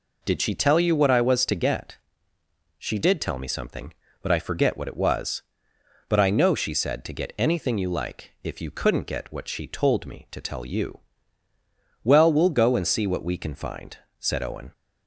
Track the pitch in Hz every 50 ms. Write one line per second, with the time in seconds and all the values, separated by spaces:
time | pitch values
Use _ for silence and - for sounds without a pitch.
0 | _ _ _ _ _ - 90 78 - - 98 - - 139 151 170 175 170 165 147
1 | 147 131 127 123 120 127 127 123 - - 104 85 - 139 131 - - - - _
2 | _ _ _ _ _ _ _ _ _ _ _ _ _ _ _ _ - - 110 104
3 | - 175 196 156 - - 71 65 67 65 - - 62 - - - 60 76 - _
4 | _ _ _ _ - - 87 82 - - 87 - 143 131 - - 71 67 - -
5 | 95 87 64 55 55 - - - _ _ _ _ _ _ _ _ _ _ _ _
6 | _ _ 113 107 101 95 98 120 165 190 147 - - - 73 - - 71 62 64
7 | - - 73 71 69 - - - 113 143 170 165 - 135 117 101 92 90 90 78
8 | 60 50 - - - - _ _ - 82 76 - 82 76 - - - 208 190 123
9 | - - 78 62 - - 78 73 - - - - 78 71 - - - 139 123 101
10 | - 73 57 - - _ - 76 71 - - 62 62 64 82 110 92 50 50 -
11 | _ _ _ _ _ _ _ _ _ _ _ _ _ _ _ _ _ _ _ _
12 | _ 117 139 151 160 170 151 147 170 185 147 120 113 123 127 104 85 - - -
13 | 107 98 90 - - 85 90 87 - 80 69 - - 62 50 50 50 - - -
14 | _ _ _ _ - - - 67 62 60 55 52 57 65 - _ _ _ _ _
15 | _